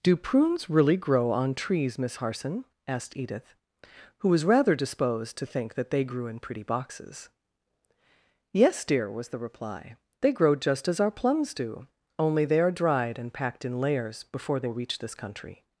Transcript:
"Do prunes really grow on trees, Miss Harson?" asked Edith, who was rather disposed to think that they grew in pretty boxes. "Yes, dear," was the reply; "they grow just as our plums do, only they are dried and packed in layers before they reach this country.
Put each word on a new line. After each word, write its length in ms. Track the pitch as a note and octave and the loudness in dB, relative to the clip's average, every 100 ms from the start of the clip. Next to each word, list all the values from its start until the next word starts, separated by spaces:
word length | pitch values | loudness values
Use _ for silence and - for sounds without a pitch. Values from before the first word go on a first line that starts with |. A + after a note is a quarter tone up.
"Do 120 | F3+ | 4
prunes 520 | F3 - C4 D#4+ F4 - | 2 4 4 4 0 2
really 300 | D#3 C#3+ F#3 | 4 4 2
grow 320 | D3+ C3 A#2+ | 2 2 2
on 240 | A2+ C3 | 2 0
trees, 460 | C3 - F3+ C3+ A#2+ | -2 -2 0 0 -2
Miss 160 | B2 | -6
Harson?" 500 | - A#2 A2 C3 G3+ C4 _ - | -4 -6 -4 -6 -8 -10 _ -8
asked 280 | B2 - | -6 -6
Edith, 380 | C#3 B2 A2 _ _ _ _ - - - _ | -10 -8 -10 _ _ _ _ -20 -20 -20 _
who 100 | F#3+ | 2
was 140 | E3+ | 4
rather 320 | D#3+ B3 A#3+ | 6 4 4
disposed 640 | C#3+ C#3 - B2+ A2+ A2+ - | 2 -2 -2 0 0 -6 -8
to 80 | |
think 300 | C3+ C#3 A2+ | -6 -6 -6
that 160 | - B2 | -6 -2
they 120 | C#3+ | -2
grew 220 | C3 B2 | -2 -6
in 140 | A#2+ A2+ | -8 -10
pretty 240 | - G#2+ | -10 -10
boxes. 680 | G#2+ A#2+ C3 - - - - _ _ _ _ _ _ _ _ _ _ _ _ | -4 -4 -4 -14 -16 -16 -20 _ _ _ _ _ _ _ _ _ _ _ _
"Yes, 320 | F#3 C4+ - | 4 4 4
dear," 280 | - C#3 G#2 | 0 0 0
was 180 | G#2+ A#2+ | -6 -8
the 80 | B2 | -8
reply; 600 | A#2 - A2 F#2 G2+ A2+ _ _ | -8 -8 -10 -10 -14 -20 _ _
"they 100 | C4+ | 0
grow 240 | C4 D#3 | 6 4
just 320 | C#3+ C#3+ C#3 - | 4 2 0 0
as 120 | F3 | 0
our 120 | G#3 | 0
plums 420 | - B3 D#4 D4 | 2 0 2 -2
do, 340 | - A#2 G#2+ C3 _ _ - | -4 -6 -8 -16 _ _ -2
only 280 | D#3+ D#3 | 2 2
they 140 | D3 D#3 | 4 4
are 120 | F3+ | 4
dried 480 | F3 E3+ C#3 A#2 A#2 | 2 2 2 0 -6
and 120 | A#2+ | -10
packed 320 | - B2+ - | -4 -6 -4
in 160 | B2 B2 | -6 -2
layers 440 | C#3 C#3 A2+ A2 | 0 0 -4 -10
before 360 | - C3+ - C#3 | -12 -10 -4 -2
they 120 | B2 | -2
reach 260 | A#2 A#2+ - | -6 -6 -8
this 140 | A2+ | -8
country. 520 | - G#2 G2+ - F#2+ _ _ | -10 -12 -12 -16 -18 _ _